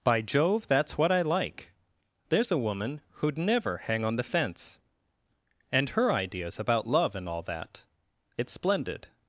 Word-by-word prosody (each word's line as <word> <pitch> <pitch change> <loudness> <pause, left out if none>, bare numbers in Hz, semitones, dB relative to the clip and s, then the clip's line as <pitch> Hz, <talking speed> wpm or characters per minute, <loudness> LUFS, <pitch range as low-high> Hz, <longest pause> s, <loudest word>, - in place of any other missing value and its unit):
'By 115 -3 +4
Jove, 165 - +2
that's 140 +2 +2
what 160 +4 +4
I 185 -1 +5
like. 170 +3 -2 0.6
There's 230 -1 +3
a 175 - +4
woman 110 +4 -3
who'd 150 0 -1
never 220 +7 +1
hang 110 0 -2
on 110 +1 0
the 125 - -1
fence. 145 - -1 0.9
And 135 +1 +3
her 245 +3 +3
ideas 90 -2 -2
about 115 -2 +1
love - - +3
and 90 -2 -7
all 85 0 -4
that: 80 -1 -9 0.5
it's - - +1
splendid.' - - -1
135 Hz, 160 wpm, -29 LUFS, 105-170 Hz, 0.9 s, I